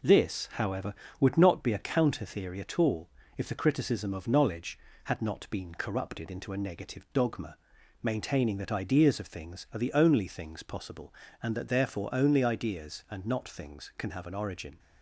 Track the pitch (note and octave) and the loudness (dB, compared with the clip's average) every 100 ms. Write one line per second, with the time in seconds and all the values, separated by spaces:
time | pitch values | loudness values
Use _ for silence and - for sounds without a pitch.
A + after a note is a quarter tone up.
0 | B2+ F#3 F2 - - - G#2 F#2+ G#2 - | 8 6 6 -6 -10 -2 -2 -2 -6 -8
1 | - - C3 E3 F3+ - B2 G2+ - - | -20 4 4 8 6 6 -2 -2 0 2
2 | D#3 - G#2 G#2 F#2 F#2 F#2+ - E3 E2 | 2 0 -8 -6 -6 -8 -6 2 2 2
3 | E2 - - - - - D#3 - - A2 | -8 -20 -16 -8 -6 0 0 0 -2 -2
4 | G#2 G2 A2 C#3 B2+ E2 - - - - | -2 -4 2 4 4 0 -10 -14 -20 -16
5 | - C3 G#2+ - - G2+ F2 E2+ - G#2+ | -6 -2 -2 -4 -6 -6 -6 -8 -4 -4
6 | - - E2 F2+ - G2 G2 E2+ G2 - | -4 -10 -10 -8 -6 -6 -6 -8 -12 -14
7 | - C3+ B2 - D#2 - _ - - _ | -2 2 2 -2 -12 -14 _ -20 -20 _
8 | A#2 A2 - C#3 A#2 G2 F#2+ G#2 F#2+ C3+ | -4 -2 0 2 2 0 -2 -4 2 6
9 | D#3 - F#2+ F2 E2 F2+ - A2 B2 C#3+ | 6 4 -8 -10 -12 -14 -10 -4 0 4
10 | E3 C3+ F2+ - D#2+ D#2+ - - - D#2+ | 6 4 2 -8 -10 -12 -10 -10 -10 -14
11 | D2 - - - A#2 A2+ A#2 B2+ C3+ - | -14 -18 -20 -8 -4 -4 0 0 0 -2
12 | G#2 B2+ C#3+ C#3+ B2 A#2 A2+ F2 D2+ - | -4 2 4 4 2 0 -2 -4 -8 -14
13 | _ G2 G2 B2+ - - D2+ C#2+ - - | _ -8 -4 -4 -4 -14 -14 -14 -16 -8
14 | G#2 F2+ F2 G2 G#2 F2+ C#2+ - _ _ | -8 -8 -8 -6 -6 -6 -12 -16 _ _